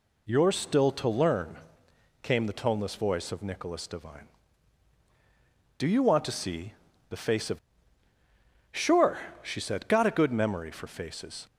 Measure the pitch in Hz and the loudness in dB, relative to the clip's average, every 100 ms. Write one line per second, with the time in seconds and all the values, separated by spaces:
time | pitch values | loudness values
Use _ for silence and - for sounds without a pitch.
0 | _ _ - 123 180 185 - 143 135 - | _ _ 0 4 4 2 0 4 4 2
1 | 127 110 165 110 80 85 - _ _ _ | -2 2 2 2 -4 -12 -20 _ _ _
2 | _ _ - 123 110 - 123 107 101 - | _ _ 0 0 0 0 0 0 -2 -2
3 | 107 87 - 90 101 90 90 82 - 85 | 0 0 -2 -8 -6 -8 -8 -10 -10 -12
4 | 78 73 - _ _ _ _ _ _ _ | -14 -18 -20 _ _ _ _ _ _ _
5 | _ _ _ _ _ _ _ _ 139 233 | _ _ _ _ _ _ _ _ 0 4
6 | 247 151 - - 98 85 98 - _ _ | 4 4 2 -6 -6 -6 -10 -16 _ _
7 | _ - - 110 - 101 _ _ _ _ | _ -6 -2 -2 -2 -8 _ _ _ _
8 | _ _ _ _ _ _ _ - - 349 | _ _ _ _ _ _ _ -6 4 6
9 | 311 - - - - - - 98 - 220 | 4 2 -14 -16 -10 -10 -6 -6 2 4
10 | 220 - 151 117 110 92 80 - 90 - | 4 4 2 4 0 -2 -8 -12 -14 -10
11 | 82 - 78 - - | -10 -10 -14 -16 -16